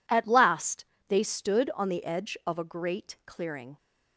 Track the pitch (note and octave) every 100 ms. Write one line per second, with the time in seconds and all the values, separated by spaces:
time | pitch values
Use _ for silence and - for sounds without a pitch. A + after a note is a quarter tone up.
0 | - A3+ G#3+ B3 G#3 D#3+ - - - _
1 | _ G3 G#3+ - - G#3 C4 - G3 F3
2 | - E3+ G#3 - - E3+ E3 F3 F3 F#3+
3 | - - - - E3 C#3+ B2 D3 _ _
4 | _